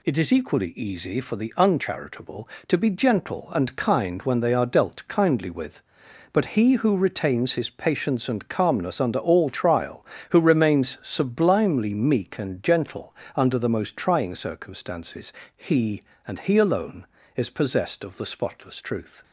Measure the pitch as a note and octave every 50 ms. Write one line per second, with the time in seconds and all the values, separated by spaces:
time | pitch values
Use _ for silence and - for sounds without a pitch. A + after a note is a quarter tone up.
0 | _ - C#3 D#3 D#3+ - B3+ C4 B3+ - - B2+ F#2+ E2+ - - A#2 G2+ F#2 F2
1 | F2 F#2+ F#2+ B2+ B2 - A#2+ G2 A2 A2+ - - F#3 G3+ F3 C3+ - - D#2+ D2
2 | C#2+ - - - - - - G2+ A2+ - - - - - - E3+ G3+ A3 F#3 -
3 | C4 C4 A3+ F#3 - - F#2 - - - - E3 C3+ B2 - - - A3 F#3 C3+
4 | G2+ F2+ F2 F#2+ - C3 B2+ A#2+ A#2 A#2+ B2 B2 B2 B2 - E3 A2 E2+ - -
5 | - - - - G3+ F3+ C3+ G#2 F#2 F#2 E2+ E2+ D#2+ D2+ - - _ _ _ _
6 | - - - - - _ - D3+ C#3 - - G#3+ A3+ B3+ C4 A3+ - A3 G3+ F3+
7 | F#3+ F3+ F#3 - - D3 B2+ A#2 A#2+ B2+ - C3+ A#2 - _ - - E3+ D3 -
8 | - D3+ C3+ A2+ - - A#2 G2+ - _ - - F#3 E3+ C#3 G#2 F2 E2 - -
9 | C3+ A#2+ G#2+ B2+ - E3+ E3+ F3+ D#3+ C3+ - - - F3 D#3 A2+ C#2+ C#2+ - -
10 | _ - - - - - - E3+ D#3+ E3 D#3+ D#3 D#3+ D#3 D3+ C#3 B2+ - - -
11 | - - - - D3 B2+ A#2 - E3 F3 F#3+ G#3+ A3 G3 D#3 B2+ G#2+ G#2 G#2 G#2
12 | A2+ D3+ D3 A2 F2+ _ - - G#2 F#2+ F#2 F2+ - - E3+ E3+ C#3+ - - -
13 | - - _ - - - - - C3 B2+ B2+ B2 A#2 A#2 A#2 A2 G#2 - _ -
14 | - F#3 F3+ D#3 A2+ F2 F2+ - - F2 E2 - - - F#2 - - - F2+ E2+
15 | E2 - - - - - - - - - _ _ - - D#3+ B2+ A2+ G#2+ G#2 G2
16 | _ _ _ _ _ - G2+ - - - G3+ G#3+ G#3+ F#3+ C3 F2+ D2+ C#2+ D#2+ F2
17 | - _ _ _ _ _ _ - A#2+ - _ - D3 B2+ - A#2+ F2 - - -
18 | - G2 - - G#2+ - - - - - - - - - - - - - A#2+ F#2
19 | - - - - _ _